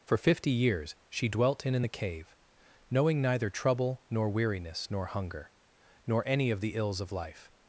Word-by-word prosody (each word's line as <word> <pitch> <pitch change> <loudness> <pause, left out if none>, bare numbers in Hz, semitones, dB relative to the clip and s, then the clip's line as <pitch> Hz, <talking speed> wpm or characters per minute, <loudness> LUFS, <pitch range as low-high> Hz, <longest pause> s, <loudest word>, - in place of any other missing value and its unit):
For - - +3
fifty 165 -4 +3
years 120 - +1
she 120 - 0
dwelt 125 +7 +2
in 130 -1 +1
in 125 - +2
the 120 - +1
cave, 85 -8 -7 0.5
knowing 140 +3 +4
neither 125 -4 +2
trouble 130 +3 0
nor 110 -2 +1
weariness 100 -7 -2
nor 95 -2 -3
hunger, 100 -4 -7 0.6
nor 115 +3 +1
any 135 -3 +3
of 105 -2 -2
the 110 0 -3
ills 100 -3 -1
of 100 0 -8
life. 85 -5 -8
115 Hz, 180 wpm, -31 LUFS, 100-130 Hz, 0.6 s, knowing